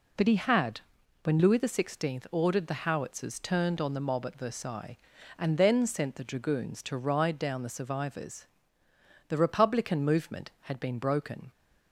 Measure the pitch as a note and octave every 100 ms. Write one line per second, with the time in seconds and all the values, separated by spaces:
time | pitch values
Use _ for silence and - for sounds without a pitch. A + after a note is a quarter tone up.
0 | _ - G#3 G#3 - A3 A#2+ - _ _
1 | _ _ - D#3 F3+ A#3+ B3 - - -
2 | D3 B2+ - E3+ F3 G3 E3 C3 E3+ D#3
3 | - - A#2+ - - F3+ F3 E3 D3 C#3
4 | C#3 B2+ B2 C3+ B2 - C3 A2 - A#2
5 | _ - - - E3+ D#3 F#3+ A#3+ A#3+ -
6 | C#3 - B2+ C3 C3+ C#3 - - - C3+
7 | C3+ C#3+ E3 D3 D3 C3 A#2+ - B2+ C#3
8 | C#3+ - - - - _ _ _ _ _
9 | _ _ _ D3+ E3 - A3 A#3 - D#3
10 | C#3+ D#3+ - - - _ - C3 C3 A#2+
11 | C3+ D3 - C#3+ C3 _ _ _ _